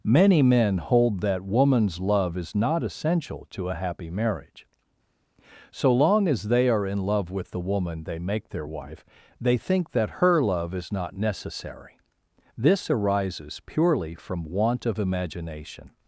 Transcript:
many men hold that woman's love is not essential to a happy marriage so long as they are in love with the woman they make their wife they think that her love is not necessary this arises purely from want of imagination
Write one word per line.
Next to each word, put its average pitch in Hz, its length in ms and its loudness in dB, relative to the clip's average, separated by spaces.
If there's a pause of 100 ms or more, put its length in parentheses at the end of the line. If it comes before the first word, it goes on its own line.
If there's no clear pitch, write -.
many 165 380 6
men 120 380 4
hold 120 420 2
that 95 220 0
woman's 107 560 2
love 95 360 2
is 87 200 -6
not 131 280 0
essential 120 680 -4
to 90 180 -4
a 90 60 -2
happy 85 340 -4
marriage 95 560 -4 (1080)
so 127 220 2
long 185 340 4
as 110 160 0
they 123 240 2
are 104 180 2
in 98 120 -2
love 98 320 -2
with 92 220 -6
the 95 80 -4
woman 87 440 -2
they 82 140 -6
make 98 320 -4
their 78 160 -6
wife 76 400 -10 (360)
they 123 180 2
think 185 340 -2
that 110 300 0
her 180 200 4
love 87 320 0
is 92 180 -6
not 92 240 -4
necessary 92 840 -6 (580)
this 160 340 0
arises 98 760 0
purely 123 480 0
from 85 300 -6
want 107 420 -2
of 107 140 -2
imagination 87 920 -4 (160)